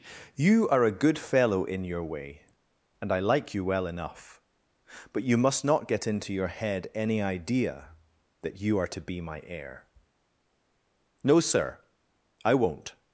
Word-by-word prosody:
You 210 +9 +5
are 130 -3 +5
a 110 - +4
good 150 +10 +2
fellow 115 -8 +2
in 95 0 -5
your 90 -1 -5
way, 75 -2 -10 0.6
and - - -4
I 95 - +2
like 105 +6 +1
you 100 -2 -3
well 95 0 -1
enough. 85 -1 -11 0.7
But - - -3
you 120 -2 +3
must 135 +3 +3
not 150 +2 +2
get - - -1
into 105 -2 -3
your 95 -1 -2
head 95 +1 -5
any 110 0 -1
idea 90 - -3 0.5
that 95 - -8
you 105 0 +1
are 90 - -1
to - - -9
be 90 -2 -9
my 80 -2 -10
heir." - - -13 1.4
"No, 145 +6 +7
sir; 155 -1 0 0.6
I - - +5
won't." - - 0
100 Hz, 160 wpm, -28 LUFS, 90-130 Hz, 1.4 s, No